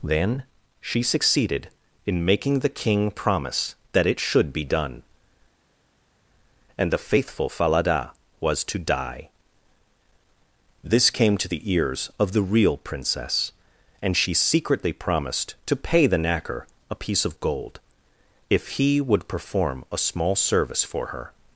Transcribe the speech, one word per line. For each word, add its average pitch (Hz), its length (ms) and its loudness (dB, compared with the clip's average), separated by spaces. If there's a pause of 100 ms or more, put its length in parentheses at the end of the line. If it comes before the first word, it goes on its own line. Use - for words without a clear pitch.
Then 92 400 0 (360)
she - 240 -2
succeeded - 640 0 (360)
in 87 200 0
making 117 340 2
the 135 100 0
King 104 420 2
promise - 680 -2 (160)
that 90 140 4
it 107 140 2
should 90 320 2
be 80 120 -4
done, 69 380 -2 (1700)
and 85 160 0
the 85 60 0
faithful - 500 0
Falada 80 640 0 (280)
was 78 240 0
to - 140 -6
die; 65 520 -4 (1500)
this 113 260 4
came 107 260 4
to - 120 -4
the 87 240 -2
ears 69 480 0
of 95 100 2
the 104 120 2
real 95 340 4
princess, - 760 -6 (500)
and 95 160 0
she - 160 0
secretly 135 600 0
promised - 640 -4 (100)
to 143 80 0
pay 165 320 2
the 90 120 2
knacker 82 480 -4 (220)
a - 60 -6
piece - 320 -4
of 80 160 -4
gold 67 380 -4 (720)
if 95 220 2
he 143 280 2
would 120 260 0
perform 78 640 -2
a 87 60 -4
small 87 380 0
service 80 500 0
for 64 220 -4
her. 62 260 -10 (220)